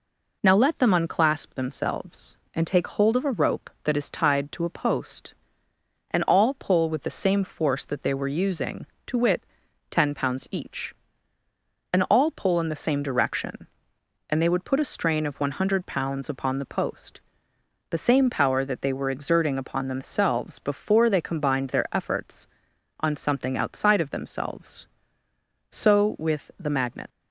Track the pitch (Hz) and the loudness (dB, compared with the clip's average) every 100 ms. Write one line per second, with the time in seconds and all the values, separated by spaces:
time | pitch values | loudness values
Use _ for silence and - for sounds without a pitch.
0 | _ _ _ _ 196 196 269 - 233 180 | _ _ _ _ 4 6 4 4 4 4
1 | 165 - 156 156 - - 131 - - - | 2 2 2 2 -6 -6 -6 -4 -4 -4
2 | 175 - - - _ 165 165 180 - - | -10 -16 -20 -20 _ -4 2 2 0 2
3 | 214 233 285 185 135 - - _ - 147 | 2 2 0 2 0 0 -8 _ -2 -2
4 | - - 156 143 143 - 170 - 240 139 | -4 0 2 2 -2 -4 -6 -2 -2 -2
5 | - - - _ _ _ _ _ _ _ | -4 -12 -14 _ _ _ _ _ _ _
6 | _ 175 - 190 233 277 - 175 160 156 | _ -2 2 4 4 0 0 2 2 -2
7 | 147 - 190 202 190 - 156 131 - 147 | -6 -2 0 0 -2 -2 0 0 -4 -4
8 | 139 135 139 147 196 165 107 - - _ | -2 -2 -2 -2 -2 -2 -6 -6 -14 _
9 | - 240 233 175 _ _ _ _ _ - | -6 0 2 0 _ _ _ _ _ 0
10 | 147 147 131 127 - 180 - - - - | 0 0 -2 -2 -4 -6 -6 -12 -12 -14
11 | _ _ _ _ _ _ _ _ _ 190 | _ _ _ _ _ _ _ _ _ -2
12 | 185 226 311 - 190 175 165 156 - 143 | 4 4 2 0 0 0 0 -2 -2 -2
13 | 139 123 113 - - - - _ _ _ | 0 0 -2 -2 -8 -10 -18 _ _ _
14 | _ _ _ 156 165 175 - 269 294 - | _ _ _ 2 2 0 0 -2 -2 -2
15 | 165 156 151 - 143 143 190 190 - 139 | 0 0 -2 -2 -4 0 0 0 -2 -4
16 | 135 139 139 131 131 135 135 - 156 - | -2 -4 -6 -4 -2 -2 -4 -2 -2 -4
17 | - - _ _ _ _ _ _ _ 160 | -18 -18 _ _ _ _ _ _ _ -2
18 | - 262 262 - 135 131 135 127 139 135 | 2 4 4 2 2 2 -2 -2 -2 -2
19 | 135 135 143 170 156 135 131 135 135 131 | -2 -4 2 2 2 -2 -4 -4 -4 -6
20 | - - 190 120 - - - 143 - 220 | -4 0 0 0 -4 -8 -6 -6 2 4
21 | 233 190 - 160 139 135 135 135 - 190 | 4 2 0 -2 2 0 0 -2 0 -4
22 | - 98 - - - _ _ _ _ _ | -2 -4 -4 -20 -20 _ _ _ _ _
23 | 156 147 - 143 135 120 - - 208 208 | -2 0 -2 -2 -2 -2 -4 0 2 2
24 | 143 - - - - - - - - _ | 0 -4 -8 -6 -6 -8 -14 -18 -18 _
25 | _ _ _ _ _ _ _ - 214 202 | _ _ _ _ _ _ _ 0 4 4
26 | 208 - 160 151 - - 151 139 123 - | 2 -2 -4 -4 -6 -8 -4 -2 -2 -6
27 | - _ _ | -18 _ _